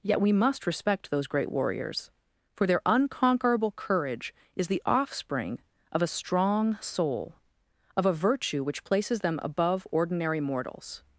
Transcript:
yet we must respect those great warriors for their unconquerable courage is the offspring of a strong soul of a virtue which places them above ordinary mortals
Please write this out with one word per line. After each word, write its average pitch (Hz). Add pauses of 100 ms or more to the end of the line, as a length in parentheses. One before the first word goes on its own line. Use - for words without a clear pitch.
yet 196
we 208
must 214
respect -
those 143
great -
warriors 113 (460)
for 202
their 180
unconquerable 247
courage 143 (220)
is 175
the 196
offspring 131 (320)
of 170
a 170
strong 208
soul 131 (640)
of 185
a 185
virtue 160
which 143
places 208
them 165
above 175
ordinary 165
mortals - (160)